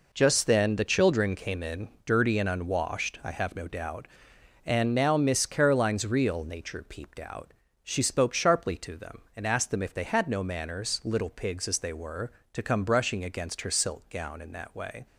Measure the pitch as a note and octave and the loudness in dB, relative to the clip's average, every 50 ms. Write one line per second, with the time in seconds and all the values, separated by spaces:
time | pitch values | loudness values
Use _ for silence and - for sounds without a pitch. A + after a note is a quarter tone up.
0 | _ _ _ - C3+ C#3 - - - - A2+ G#2+ G#2 G#2+ G#2+ G#2 G#2+ - - - | _ _ _ 4 4 6 6 4 4 6 6 6 6 4 2 2 0 2 4 6
1 | F#3 F#3+ D3 A2+ G#2 G2 F#2 - - G#2 F#2 F2 E2+ D#2+ E2 F2+ G#2+ G2 - _ | 6 6 6 4 2 0 0 -4 -4 -6 -6 -4 -6 -6 -6 -8 -8 -12 -14 _
2 | _ - A2+ A2+ A#2+ A#2+ A2 G#2 G2+ F#2+ F2+ F2+ F2 F2 F#2+ F2 D#2+ E2+ - - | _ 2 4 4 4 4 4 2 2 0 0 -2 -2 -2 -2 -2 -2 -2 -4 -4
3 | - - - - - - E2+ - G2 F2 - F#2+ E2+ D#2+ - F2 E2 D#2 D2+ - | -6 -6 -6 -8 -10 -10 -4 -4 -4 -4 -4 -6 -8 -6 -6 -6 -6 -6 -8 -10
4 | - - - - - - - - - - _ _ _ C#3+ A#2+ A#2 A2+ A#2 A#2+ B2+ | -12 -16 -20 -20 -20 -20 -20 -20 -20 -20 _ _ _ -2 0 2 2 2 2 2
5 | C#3 D3 D#3 D3+ D3 C3+ C3 - - - - - D3 C#3+ C#3 B2+ A#2 G#2+ G#2 G2+ | 2 4 4 4 4 4 2 2 0 -2 2 4 4 6 6 4 4 2 0 0
6 | - G#2 A#2 C#3 C3+ G#2+ E2+ E2+ D#2+ D#2 E2+ E2+ - - - E2+ - _ - - | -2 0 2 2 2 2 0 -2 -6 -6 -10 -10 -10 -10 -12 -12 -12 _ -14 -16
7 | D2+ D2+ - - D#2+ - - - - _ _ _ _ _ _ _ _ - - - | -16 -14 -14 -14 -14 -12 -12 -14 -14 _ _ _ _ _ _ _ _ -4 0 0
8 | B2+ - - C#3+ C3 A#2+ - - - F3 E3+ - - - F2 - - - E2+ - | 0 2 4 4 4 4 2 2 4 4 4 4 2 -6 -6 -6 -8 -14 -12 -12
9 | - - - - _ _ _ A2+ G#2 G#2+ A2+ B2 - - - G2 F#2+ F2+ - F2+ | -14 -16 -16 -18 _ _ _ -6 -2 0 0 0 0 0 0 -2 -2 -2 -4 -6
10 | F2 - - A3+ G#3 D#3 A2 G2 F#2+ F#2 F2 E2 D#2 D#2+ E2+ F#2 A2 - - - | -4 0 0 0 2 0 -2 -2 -2 -2 -4 -4 -4 -6 -6 -6 -4 -4 -4 -4
11 | - A2+ A2 A2 G2 E2+ - - - G2 F2+ F2+ - - G2 - - E2+ D#2+ D#2 | -2 -2 0 0 -2 -2 -6 -6 -6 -6 -4 -4 -4 -2 -2 -2 -2 -6 -6 -6
12 | E2 D#2 D#2+ F2 A2 B2+ - - _ _ - - A2 - B2 G#2+ G2 G2 A#2 B2 | -8 -8 -6 -6 -8 -8 -10 -18 _ _ -8 -8 -2 0 0 0 2 4 4 4
13 | B2 - - G2 F2+ F2+ - F#2+ F2 E2+ - - - F#2+ - - - F#2+ D2+ - | 4 0 -2 -2 -4 -6 -6 -6 -6 -6 -8 -6 -4 -2 0 0 0 -2 -4 -8
14 | _ _ - F2+ E2 D2 D#2 E2 E2 E2+ F2+ F2 E2+ - _ - F#2+ F#2 - A2+ | _ _ -8 -8 -8 -8 -8 -12 -12 -12 -10 -12 -12 -12 _ -10 -10 -10 -10 -14
15 | C3 _ _ | -18 _ _